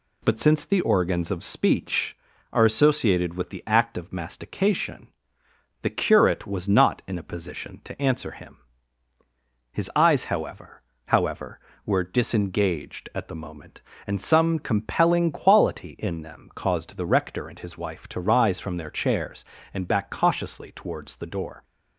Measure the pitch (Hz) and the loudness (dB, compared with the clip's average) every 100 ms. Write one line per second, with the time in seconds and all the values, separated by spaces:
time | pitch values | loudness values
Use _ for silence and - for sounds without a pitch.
0 | _ _ - 110 151 156 - 202 123 98 | _ _ -2 2 2 2 2 0 2 2
1 | 90 87 85 87 - - 202 107 - - | 2 0 0 -2 -4 0 2 0 0 -4
2 | - - _ _ _ 127 113 - 151 147 | -4 -12 _ _ _ 2 4 6 4 4
3 | 110 90 87 87 87 95 - 110 117 - | 2 2 0 -2 -6 -6 2 2 2 -8
4 | 87 92 80 - - - 196 196 - - | -8 -8 -8 -10 -12 0 0 0 -4 -10
5 | - _ _ _ _ _ _ _ 107 - | -20 _ _ _ _ _ _ _ -4 -4
6 | - 180 104 85 87 98 92 107 123 - | 4 6 6 2 -4 -4 2 4 4 0
7 | - 90 - 87 80 - - - - - | -8 -8 -6 -10 -8 -10 -12 -14 -14 -2
8 | 139 120 - - 80 - _ _ _ _ | 0 0 -4 -10 -16 -18 _ _ _ _
9 | _ _ _ _ _ _ _ - 95 147 | _ _ _ _ _ _ _ -4 -2 2
10 | 165 143 - 87 76 - - - _ _ | 4 2 0 -4 -4 -10 -18 -20 _ _
11 | - 104 85 76 65 - _ _ - 95 | 0 0 2 -4 -10 -14 _ _ -2 0
12 | 90 123 117 110 101 95 101 80 65 - | 2 0 2 0 0 2 0 0 -8 -16
13 | - 95 - 82 78 78 71 - _ - | -10 -10 -8 -10 -10 -14 -18 -20 _ -14
14 | - 101 - 160 165 165 - 104 - - | -6 -4 2 4 4 -2 0 -2 0 2
15 | 170 175 170 - - 208 110 - 80 - | 2 4 0 2 4 6 4 -2 -14 -6
16 | 104 82 78 78 78 - 98 87 - 95 | -4 -4 -8 -16 -16 -4 0 0 -4 -6
17 | 87 131 - - 78 82 87 - 82 80 | 0 0 0 -10 -10 -12 -12 -8 -10 -10
18 | - 95 90 120 113 90 101 87 78 - | -8 -4 2 4 4 0 -4 -4 -6 -4
19 | 131 104 80 - - - - 98 90 104 | -2 -2 -4 -10 -16 -20 -10 -8 -2 -2
20 | - - 175 - 80 - - - 87 80 | -2 0 0 2 -6 -8 -12 -10 -8 -8
21 | 73 - 82 98 85 - _ _ _ | -10 -12 -8 -6 -6 -10 _ _ _